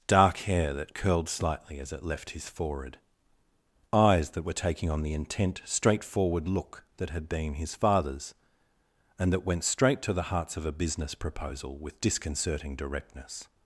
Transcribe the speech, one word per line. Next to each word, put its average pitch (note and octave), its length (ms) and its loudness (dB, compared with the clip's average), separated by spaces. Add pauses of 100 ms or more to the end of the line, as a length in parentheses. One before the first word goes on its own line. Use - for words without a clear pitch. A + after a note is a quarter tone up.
Dark F#2+ 300 8
hair F2 360 2
that C#2+ 200 -6
curled E2+ 360 2
slightly D#2 500 -4
as C#2 120 -10
it - 120 -10
left D#2 280 -6
his - 180 -12
forehead; C#2 480 -6 (960)
eyes G2+ 380 8
that E2+ 120 -6
were E2 100 -4
taking E2+ 360 0
on D2+ 120 0
the D2+ 120 -2
intent, F2+ 520 -2
straightforward F#2 800 2
look - 380 -4 (120)
that F2 140 -4
had D#2 180 -8
been D#2+ 260 -2
his D#2 200 -6
father's D#2+ 580 0 (840)
and F#2 120 2
that F#2 140 0
went F2 180 0
straight - 380 2
to G#2+ 120 -2
the F2 100 0
hearts E2+ 340 -4
of D#2 80 -6
a D#2 60 0
business D#2 420 -4
proposal C#2 640 -8
with D2 240 -12
disconcerting D2+ 760 -2
directness. C#2 720 -10 (180)